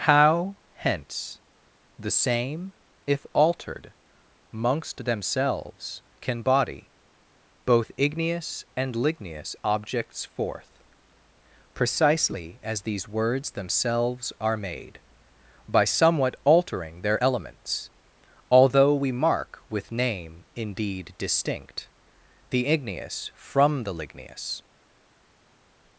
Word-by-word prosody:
how, 155 +6 +6 0.2
hence, - - -3 0.6
The - - -5
same, 145 +11 +1 0.3
if 140 0 -1
altered 165 +3 +1 0.6
'mongst 125 +8 -2
themselves, 115 -6 -2 0.2
can 120 -2 -3
body 130 +1 +1 0.8
Both 120 -2 +4
igneous 165 +4 -1
and 130 -1 -2
ligneous 110 - -3
objects 105 +3 -2
forth - - -7 0.9
Precisely 125 - +2
as 110 -1 -3
these 105 0 -4
words 115 +6 -1
themselves 120 +5 0
are 110 0 +1
made 100 -5 -9 0.7
By - - +5
somewhat 155 -6 +4
altering 95 - +3
their 105 +3 +1
elements, 125 -2 -1 0.6
Although 135 +2 +8
we 140 -2 0
mark 125 +1 0
with 105 0 -5
name 95 -9 -3
indeed 100 -5 -5
distinct - - -2 0.6
The 125 +1 +1
igneous 135 - -2
from 140 -1 +2
the 100 -4 -5
ligneous. 80 -4 -8
125 Hz, 90 wpm, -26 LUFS, 105-145 Hz, 0.9 s, Although